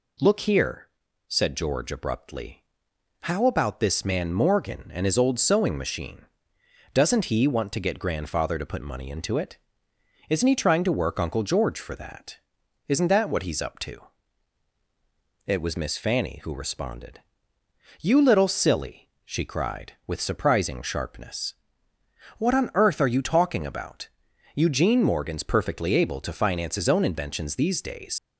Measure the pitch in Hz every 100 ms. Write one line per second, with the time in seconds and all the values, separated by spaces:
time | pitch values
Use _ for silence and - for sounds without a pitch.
0 | _ - 185 208 - 196 78 - - _
1 | _ _ _ - 87 69 78 65 60 67
2 | 69 64 - 65 57 - _ _ _ _
3 | _ _ - 180 247 190 117 - 104 -
4 | 101 92 85 90 147 202 98 - - 78
5 | 98 107 127 123 - 208 180 73 65 -
6 | 67 - - _ _ _ _ _ _ -
7 | 156 240 - 110 139 117 101 107 90 65
8 | 92 78 76 85 80 80 73 80 69 65
9 | 67 76 - 123 - - _ _ _ _
10 | _ _ _ 156 254 269 190 165 180 113
11 | 82 - 82 113 104 190 190 - - -
12 | 87 82 - - _ _ _ _ - 143
13 | 170 196 202 92 90 73 65 - - 58
14 | - _ _ _ _ _ _ _ _ _
15 | _ _ _ _ - 95 82 82 76 -
16 | 107 117 69 67 82 67 71 - 67 58
17 | 57 - _ _ _ _ _ _ _ -
18 | 165 269 277 196 190 - 165 98 65 -
19 | _ _ - - 76 80 60 50 52 _
20 | - 85 - 90 147 117 90 64 64 76
21 | 64 - - - - _ _ _ _ _
22 | _ _ - - 226 262 247 180 208 156
23 | 135 123 - 165 175 95 73 62 - -
24 | - _ _ _ _ - 165 127 185 247
25 | 160 82 73 80 - 113 - - 85 107
26 | - 67 - - 104 87 85 - 92 175
27 | 151 78 73 - 73 - 165 180 - -
28 | - - _